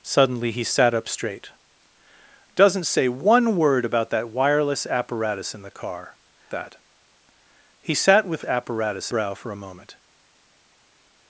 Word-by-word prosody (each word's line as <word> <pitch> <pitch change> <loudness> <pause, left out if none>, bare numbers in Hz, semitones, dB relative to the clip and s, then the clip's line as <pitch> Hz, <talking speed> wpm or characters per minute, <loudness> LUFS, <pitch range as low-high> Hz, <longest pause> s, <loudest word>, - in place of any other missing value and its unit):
Suddenly 125 -4 +2
he 120 +1 -4
sat 120 0 +3
up 115 - -3
straight. - - -6 1.0
"Doesn't 195 -2 +5
say 130 - +2
one 215 - +3
word 140 -7 +2
about 115 -1 -1
that 120 - -2
wireless 145 +3 +1
apparatus 110 -5 -3
in 105 - -15
the 100 0 -16
car. - - -11 0.3
That?" - - -9 1.0
He 155 - -3
sat 195 +6 +5
with 160 -3 -6
apparatus 110 -5 -3
brow 105 -4 -2
for 115 - -12
a 100 -1 -11
moment. 95 -2 -17
125 Hz, 135 wpm, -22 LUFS, 110-150 Hz, 1.0 s, Doesn't